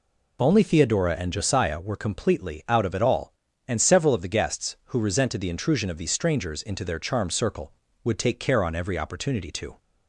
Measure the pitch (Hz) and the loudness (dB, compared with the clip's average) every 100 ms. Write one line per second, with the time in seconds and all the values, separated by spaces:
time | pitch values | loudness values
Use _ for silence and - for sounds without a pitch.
0 | _ _ _ _ 127 208 - 160 127 104 | _ _ _ _ 4 4 6 4 6 4
1 | 87 82 90 - - 131 95 78 95 101 | 2 0 -2 -2 0 2 2 -2 -6 -4
2 | 107 98 - 180 90 76 - 117 95 95 | -4 -2 0 0 -2 -10 0 2 2 0
3 | 120 87 - _ _ _ - 113 - 185 | 2 0 -4 _ _ _ -6 -2 4 6
4 | 156 110 90 104 90 - - - _ 127 | 6 2 0 0 0 -4 -10 -12 _ -2
5 | 107 98 127 104 92 85 - 143 98 82 | 0 0 -2 -2 -4 -4 -2 0 -2 -6
6 | 82 - 170 143 78 76 - 92 90 82 | -6 -2 0 -2 -4 -8 -8 -6 -4 -6
7 | - 127 90 - 110 - 73 _ _ _ | -4 -2 -2 -2 -2 -4 -14 _ _ _
8 | 120 107 123 - - 127 85 82 87 85 | -4 0 -2 -2 0 2 2 -2 -4 -4
9 | 78 - - 120 80 - 71 - _ _ | -4 -6 -4 -4 -6 -10 -12 -14 _ _